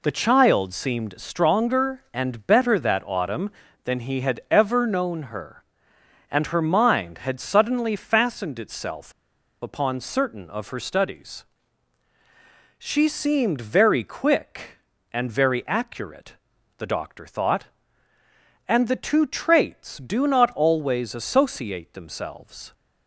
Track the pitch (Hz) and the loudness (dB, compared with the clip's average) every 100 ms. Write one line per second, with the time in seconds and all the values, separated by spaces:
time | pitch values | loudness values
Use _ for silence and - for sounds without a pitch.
0 | 156 - - 262 247 113 95 - 135 120 | -2 -2 2 6 6 6 0 -4 -4 -2
1 | 110 - - - 160 175 233 262 269 262 | -4 -8 -14 2 2 4 2 0 -2 -6
2 | _ 123 131 117 - 226 240 202 117 98 | _ -4 -4 -6 4 4 6 2 2 0
3 | - 92 90 113 202 - - _ - 127 | 0 -2 0 -2 -6 -10 -20 _ -6 -4
4 | 120 135 135 120 _ 170 208 240 240 185 | -4 -2 -2 -4 _ 4 4 0 0 0
5 | 180 165 131 110 78 - _ _ _ _ | -2 -4 -6 -10 -10 -16 _ _ _ _
6 | _ _ _ 143 156 170 160 190 240 135 | _ _ _ -2 0 0 2 2 4 2
7 | 87 85 135 131 - 202 214 247 226 214 | -4 -8 -6 -6 2 2 4 0 -2 -4
8 | - 220 240 - 175 117 107 - 95 78 | 0 2 2 -2 -8 -6 -10 -8 -6 -8
9 | - _ _ _ _ _ 120 - 135 127 | -14 _ _ _ _ _ -12 -4 -2 -2
10 | - 254 269 110 85 104 101 127 - 190 | -4 -2 -2 -6 -8 -8 -6 -8 -4 -2
11 | 190 76 - - _ _ _ _ _ _ | -2 -4 -16 -20 _ _ _ _ _ _
12 | _ _ _ _ _ _ _ _ - 294 | _ _ _ _ _ _ _ _ -4 0
13 | 302 - 285 294 233 139 107 165 220 147 | 0 0 0 0 0 -2 0 4 4 4
14 | 101 - 285 277 - - - _ _ _ | -2 -2 2 2 0 -18 -18 _ _ _
15 | _ 120 123 110 135 123 - 196 247 - | _ -4 -2 2 2 2 -2 -4 -4 -10
16 | 92 - - - _ _ _ _ 101 95 | -10 -12 -20 -20 _ _ _ _ -4 -4
17 | 76 - 78 - 98 170 - _ _ _ | -4 -14 -10 -2 0 0 -2 _ _ _
18 | _ _ _ _ _ _ - 240 226 - | _ _ _ _ _ _ 0 0 2 -2
19 | - 302 302 - - 330 - - - - | 0 2 2 -2 2 2 2 -6 -18 -16
20 | 123 220 285 262 240 - 160 165 139 123 | -4 0 2 4 2 4 2 4 0 -2
21 | 117 120 - 254 285 - 110 92 80 - | -2 -8 2 2 2 -2 -6 -6 -8 -14
22 | 80 - 80 71 - - - _ _ _ | -14 -8 -8 -8 -18 -20 -20 _ _ _